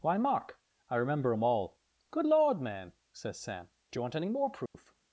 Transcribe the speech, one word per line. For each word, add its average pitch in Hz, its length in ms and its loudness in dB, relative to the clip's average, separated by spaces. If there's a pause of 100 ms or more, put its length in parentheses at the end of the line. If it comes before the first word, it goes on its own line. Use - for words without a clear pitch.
Why, 170 140 2
Mark, 247 420 0 (300)
I 127 60 -2
remember 127 360 2
'em 110 120 2
all. 113 340 2 (320)
Good 302 180 0
lord, 302 360 4
man,' 98 320 -6 (180)
says - 300 -8
Sam, 90 300 -8 (200)
'do - 60 -8
you 120 60 0
want 123 120 -4
any 170 140 -2
more 269 200 0
proof?' - 460 -10 (180)